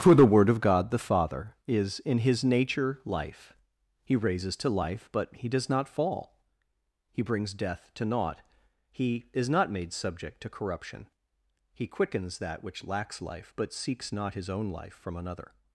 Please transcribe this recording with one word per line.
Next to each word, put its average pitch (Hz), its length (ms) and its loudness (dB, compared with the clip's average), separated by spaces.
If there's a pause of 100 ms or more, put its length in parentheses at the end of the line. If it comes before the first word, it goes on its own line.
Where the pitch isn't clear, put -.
For 175 140 10
the 139 100 12
Word 104 240 8
of 113 120 2
God 98 320 4
the 120 140 -4
Father 85 520 0 (100)
is 101 320 -2
in 127 200 -2
His 120 220 2
Nature 131 640 0
Life: 80 540 -8 (480)
He 135 100 2
raises 95 400 0
to - 140 -2
life, 95 420 -2
but - 240 -4
He 123 140 -8
does 127 200 -2
not 135 200 -2
fall: - 500 -6 (720)
He - 100 -4
brings 104 320 -2
death 95 420 -6
to 117 100 -4
naught, 107 340 -2 (540)
He 120 400 -4
is 127 160 -2
not 170 220 0
made 87 240 -6
subject 85 480 -8
to 110 80 -10
corruption: - 580 -10 (640)
He 120 140 -6
quickens 95 500 -4
that 82 260 -8
which - 220 -12
lacks 101 380 -6
life, - 340 -12
but 107 160 -4
seeks - 400 -8
not 101 220 -4
His 95 160 -6
own 101 200 -4
life 80 240 -10
from 87 220 -10
another. 87 400 -10 (200)